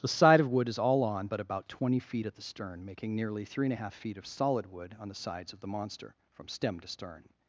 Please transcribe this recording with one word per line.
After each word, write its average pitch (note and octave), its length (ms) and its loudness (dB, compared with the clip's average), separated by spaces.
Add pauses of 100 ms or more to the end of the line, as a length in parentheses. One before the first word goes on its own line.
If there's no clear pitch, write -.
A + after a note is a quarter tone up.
The C3 60 -4
side D#3+ 320 10
of D3 80 4
wood B2 200 2
is A#2 120 -4
all C3 240 6
on G2+ 240 0
but G#2 160 -4
about G2 260 -6
twenty B2+ 320 0
feet A#2 260 -4
at G#2+ 120 -6
the G#2+ 60 -18
stern, F#2 440 -10
making G#2+ 300 -6
nearly G#2+ 280 -2
three C#3 220 -2
and C3 80 2
a A2 80 -2
half G#2+ 140 -8
feet G#2+ 240 -8
of F#2+ 100 -14
solid B2+ 420 0
wood F#2 300 -12
on G#2 80 -10
the G2 80 -10
sides F2+ 380 -8
of G2+ 80 -18
the G2 80 -8
monster, G#2 460 -8 (180)
from - 160 -16
stem F#2+ 320 -2
to - 60 -18
stern. E2 420 -14 (200)